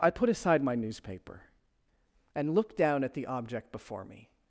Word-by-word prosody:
"I 165 Hz, -, +9 dB
put 240 Hz, +7 st, +1 dB
aside 175 Hz, -, +3 dB
my 130 Hz, -3 st, +1 dB
newspaper, 110 Hz, -5 st, -8 dB, 0.9 s
and 150 Hz, +2 st, -1 dB
looked 215 Hz, +1 st, +2 dB
down 150 Hz, -6 st, +3 dB
at 130 Hz, -, -3 dB
the 135 Hz, -4 st, -7 dB
object 120 Hz, -3 st, -7 dB
before -, -, -11 dB
me. -, -, -21 dB
140 Hz, 175 wpm, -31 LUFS, 120-165 Hz, 0.9 s, I